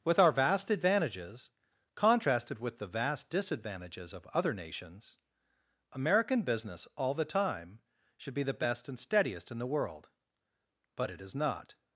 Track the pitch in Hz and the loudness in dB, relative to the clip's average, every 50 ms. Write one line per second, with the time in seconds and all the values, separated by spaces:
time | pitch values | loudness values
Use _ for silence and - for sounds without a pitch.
0 | _ 165 170 - 185 160 123 135 131 147 190 185 - - 214 175 165 180 202 202 | _ 4 6 8 8 8 8 6 4 4 2 0 2 -2 -2 2 2 2 4 4
1 | 175 120 - 92 87 90 107 127 - - _ _ _ _ _ _ _ _ _ - | 2 0 -2 -6 -10 -10 -12 -14 -18 -20 _ _ _ _ _ _ _ _ _ 4
2 | - 220 240 233 - 147 127 117 - - - 107 117 120 - - 107 92 90 113 | 6 6 6 6 4 2 2 2 0 -4 -8 -4 -4 -6 -4 -6 -10 -6 -2 -2
3 | 120 139 151 - - _ - 185 196 - 151 117 104 107 98 90 90 85 - - | -2 -2 -2 -4 -6 _ -2 -2 -2 -2 -6 -6 -4 -8 -8 -8 -10 -10 -10 -12
4 | 90 85 95 90 - - - 160 180 170 117 90 82 82 82 - 90 82 87 104 | -10 -10 -12 -12 -14 -2 -2 0 0 0 -2 -2 -8 -8 -10 -10 -10 -12 -14 -16
5 | - - - _ _ _ _ _ _ _ _ _ _ _ _ _ _ _ - 131 | -18 -20 -20 _ _ _ _ _ _ _ _ _ _ _ _ _ _ _ -8 -4
6 | 131 156 185 220 226 240 262 247 175 131 117 110 - 104 90 - - - _ - | 0 4 4 4 4 2 0 0 2 2 0 -2 -2 -8 -10 -10 -12 -14 _ -2
7 | 135 127 143 151 156 151 - 196 202 175 110 85 85 85 101 - _ _ _ _ | -2 0 0 0 -2 0 0 0 0 0 -2 -6 -10 -14 -18 -20 _ _ _ _
8 | _ _ _ _ - 139 123 143 139 135 127 - 127 120 120 - - - 131 120 | _ _ _ _ -12 -6 -4 -2 -2 -2 0 0 0 0 0 -2 -4 -10 -10 -10
9 | - _ 214 208 185 127 95 87 - - 120 117 123 127 143 151 127 90 78 76 | -6 _ 2 2 2 2 -4 -6 -8 -8 -6 -6 -4 -2 0 -2 -2 -2 -6 -12
10 | - _ _ _ _ _ _ _ _ _ _ _ _ _ _ _ _ _ _ - | -16 _ _ _ _ _ _ _ _ _ _ _ _ _ _ _ _ _ _ -6
11 | 123 104 90 82 95 98 - 139 151 139 98 80 - - - _ _ _ _ | -6 -6 -6 -10 -12 -10 -4 -2 -2 -2 -2 -4 -8 -16 -20 _ _ _ _